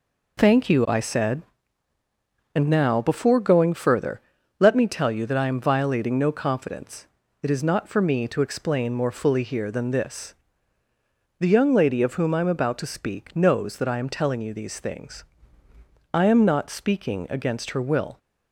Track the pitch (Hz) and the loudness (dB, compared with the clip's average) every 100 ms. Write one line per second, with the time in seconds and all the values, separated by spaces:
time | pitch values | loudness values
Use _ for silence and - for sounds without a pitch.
0 | _ _ _ - 208 240 - 147 110 113 | _ _ _ 2 4 6 4 2 4 0
1 | - 123 107 139 - _ _ _ _ _ | -2 -2 -2 -2 -8 _ _ _ _ _
2 | _ _ _ _ _ 156 147 156 139 117 | _ _ _ _ _ -2 2 2 2 2
3 | 117 - 240 247 202 175 165 165 - 117 | 0 0 2 2 4 4 4 0 0 0
4 | - - _ _ _ _ 196 247 233 - | -2 -10 _ _ _ _ 4 4 0 0
5 | 131 110 113 135 135 131 143 135 139 123 | -2 -2 -2 -2 -2 -2 0 0 0 -2
6 | 117 127 147 151 147 131 - 71 - - | -2 0 0 -2 -4 -4 -6 -12 -14 -20
7 | _ _ _ _ 139 139 156 196 - 220 | _ _ _ _ -4 -2 0 -2 -2 -2
8 | 180 131 117 - 139 - - 139 120 123 | 0 0 -2 -4 -4 -4 -4 -2 -2 -2
9 | 123 - 151 131 123 123 104 117 120 127 | -4 0 0 0 -2 -6 -4 -4 -2 -2
10 | - - - _ _ _ _ _ _ _ | -4 -10 -18 _ _ _ _ _ _ _
11 | _ _ _ _ 180 214 285 247 147 123 | _ _ _ _ 4 4 6 4 4 2
12 | 123 - 165 160 175 165 123 123 151 - | -2 0 -2 0 -2 -2 -2 -4 -10 -8
13 | 113 98 - 165 180 117 101 - 127 120 | -8 -10 -8 2 2 2 -2 -4 -4 -4
14 | 131 - 147 123 110 107 107 - 104 90 | -6 -4 -4 -2 -6 -8 -10 -8 -8 -10
15 | - - - _ _ _ _ - - _ | -14 -20 -20 _ _ _ _ -20 -20 _
16 | _ 165 190 233 208 147 - - - 196 | _ 2 4 6 4 2 -4 -6 -4 -2
17 | - 98 87 135 131 117 - 139 127 147 | -4 -6 -6 -4 -4 -6 -6 -6 -2 -2
18 | - - _ _ _ | -2 -12 _ _ _